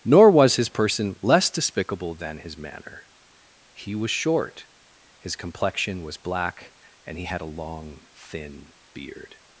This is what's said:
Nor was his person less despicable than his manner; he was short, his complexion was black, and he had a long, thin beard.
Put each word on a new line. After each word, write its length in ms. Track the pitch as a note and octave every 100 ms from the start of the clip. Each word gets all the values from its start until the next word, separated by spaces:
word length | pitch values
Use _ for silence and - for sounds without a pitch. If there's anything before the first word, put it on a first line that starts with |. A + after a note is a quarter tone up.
Nor 280 | - E3+ A3
was 240 | E3 C3
his 140 | - A#2
person 460 | - G#2+ - G#2 F2+
less 280 | G#2 E3+ -
despicable 640 | - - - F#2+ F#2+ F2
than 240 | D#2+ D#2+ D#2
his 180 | E2+ D2+
manner; 480 | D2+ - - - - _ _ _ _ _ _
he 200 | - -
was 160 | G#2+ A2
short, 580 | - D#3 D#3+ - - - _ _ _ _ _
his 160 | F#2+
complexion 680 | - F2 - G2 - - F#2
was 160 | D#2+ -
black, 560 | F2+ F2+ F2 - - _ - _
and 120 | - D#2+
he 80 |
had 160 | E2+ F2+
a 40 |
long, 640 | D#2+ D#2 D#2+ D#2+ D#2 D2+ -
thin 600 | - - D#2+ D2 C#2 C#2 _ _
beard. 440 | C#2+ C#2 - - - _ _